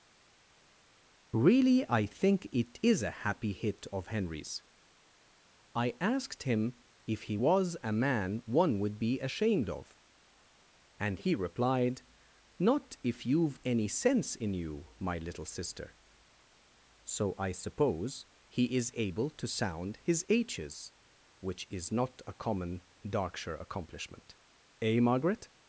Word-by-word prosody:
Really, 255 - +7
I 110 -3 +3
think 195 - +3
it 120 -1 -1
is 230 -4 +5
a - - -4
happy 105 +1 -1
hit 100 +1 -4
of 95 -1 -5
Henry's. 90 -9 -4 1.1
I 120 +1 +1
asked 255 - -1
him 120 0 +1 0.3
if 110 -1 -2
he 105 - -3
was 170 - +3
a 110 -2 -2
man 110 -3 +1
one 125 - +4
would 105 +1 -2
be 120 +3 +1
ashamed 135 - +1
of; - - -9 1.0
and 105 -2 -1
he 185 - +2
replied, 125 -2 +1 0.6
'Not 260 +7 +3
if 120 -1 -3
you've 150 +1 +2
any 115 -4 +2
sense 235 - +3
in 110 -4 -3
you, 80 -6 -6
my 90 -2 -2
little 85 +1 -9
sister.' - - -7 1.1
So - - -1
I 95 -1 -2
suppose - - -1 0.2
he 125 0 +1
is 120 -2 +1
able 115 - -1
to 130 - -7
sound 100 -4 -3
his 170 0 +2
h's, 205 - 0 0.4
which 95 -1 -7
is 95 0 -6
not 125 +3 -1
a - - -9
common 90 -5 -4 0.2
Darkshire - - -4
accomplishment - - -10 0.5
eh, 110 +1 +4
Margaret?" 130 - +3
120 Hz, 130 wpm, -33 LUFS, 100-160 Hz, 1.1 s, Really